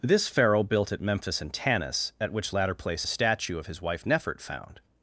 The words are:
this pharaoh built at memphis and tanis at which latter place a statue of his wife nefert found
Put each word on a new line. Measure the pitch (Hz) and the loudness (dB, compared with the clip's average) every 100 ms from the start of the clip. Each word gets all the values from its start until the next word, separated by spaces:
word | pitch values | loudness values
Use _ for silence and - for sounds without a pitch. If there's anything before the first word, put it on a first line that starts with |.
this | 127 202 - | 4 2 4
pharaoh | - 117 104 | 4 6 6
built | 104 107 101 | 4 2 2
at | 95 | 0
memphis | 98 101 - - | 0 -2 -2 -4
and | 76 | -6
tanis | - 135 110 69 - - _ | -4 0 2 0 -4 -6 _
at | 104 | -4
which | 107 - | -2 -2
latter | 98 95 | 0 0
place | 90 95 82 | -2 -4 -4
a | - | -6
statue | - 113 113 - 82 | 0 0 0 -2 -6
of | 78 | -8
his | 82 | -6
wife | 85 85 | -4 -4
nefert | - 143 - - | 0 0 -2 -8
found | - 69 - - _ _ | -10 -10 -12 -20 _ _